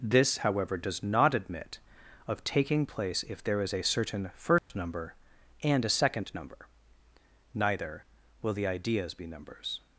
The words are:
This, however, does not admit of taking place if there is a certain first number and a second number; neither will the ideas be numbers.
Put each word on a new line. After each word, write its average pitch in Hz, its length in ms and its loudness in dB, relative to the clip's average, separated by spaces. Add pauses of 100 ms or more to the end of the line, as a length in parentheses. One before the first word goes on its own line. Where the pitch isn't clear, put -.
This, 127 360 4
however, 98 400 0
does 87 260 -4
not 117 320 4
admit 92 420 -6 (500)
of - 160 -4
taking 151 420 2
place 95 380 -4
if - 200 -10
there 104 180 2
is 95 120 0
a 92 100 -2
certain 101 500 -2
first - 420 0
number 85 400 -6 (460)
and 143 240 2
a 107 40 0
second - 440 0
number; 76 340 -12 (880)
neither 98 520 -2 (360)
will 107 120 0
the 101 140 0
ideas 92 460 -2
be 85 140 -12
numbers. - 540 -12 (160)